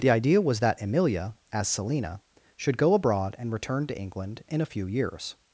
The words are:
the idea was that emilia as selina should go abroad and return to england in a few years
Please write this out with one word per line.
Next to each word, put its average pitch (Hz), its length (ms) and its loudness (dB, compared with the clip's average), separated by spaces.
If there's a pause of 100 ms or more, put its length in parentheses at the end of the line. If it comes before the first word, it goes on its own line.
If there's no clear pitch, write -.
the 127 80 4
idea 127 320 4
was 127 200 0
that 117 200 2
emilia 107 540 0 (180)
as 104 140 -2
selina 104 540 -4 (340)
should 131 220 -2
go 165 160 4
abroad 104 440 2
and 117 140 -6
return 131 360 -4
to 131 120 -8
england 98 480 -8
in 156 140 -2
a 151 40 0
few 95 220 -6
years 98 480 -4 (180)